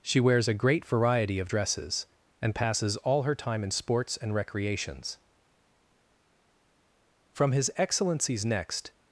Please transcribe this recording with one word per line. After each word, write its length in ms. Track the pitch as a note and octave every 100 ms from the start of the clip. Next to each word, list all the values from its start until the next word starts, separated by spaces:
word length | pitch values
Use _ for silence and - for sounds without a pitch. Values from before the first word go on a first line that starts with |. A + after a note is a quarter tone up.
She 180 | - C3+
wears 280 | B2+ B2 A#2
a 80 |
great 280 | G#2 B2 D#3+
variety 540 | - A#2+ A#2 B2 G2+ F#2+
of 100 | F#2
dresses, 600 | G#2+ G2 - D#2 - - _ _ _
and 140 | A2+
passes 420 | - A#2 G#2+ G#2+ G#2
all 260 | C3 C#3+
her 100 | C3+
time 300 | C#3+ - A2
in 60 | G2
sports 460 | - - A#2+ B2 -
and 160 | A2
recreations." 840 | G#2 G2 G2+ G2+ G2+ - C2 - - _ _ _ _ _ _ _ _ _ _ _ _ _ _ _ _ _ _ _ _ _
From 160 | - C#3+
his 220 | C3+ C#3 -
excellency's 680 | F#3 - F#3+ D#3 - A#2
next 480 | A2+ G#2+ E2+ - - _ _